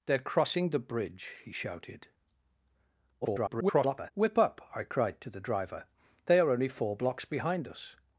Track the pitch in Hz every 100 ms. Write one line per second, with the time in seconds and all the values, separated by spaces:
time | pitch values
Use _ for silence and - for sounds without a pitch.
0 | - 135 - - 147 180 180 147 127 117
1 | 92 92 - - - - 104 87 - -
2 | - _ _ _ _ _ _ _ _ _
3 | _ _ - 104 104 117 190 147 135 139
4 | 85 - 220 220 202 - - 110 - -
5 | 110 - 127 98 98 104 95 80 - _
6 | _ _ - 180 160 123 131 - 107 104
7 | 127 127 - 143 127 180 131 - - -
8 | _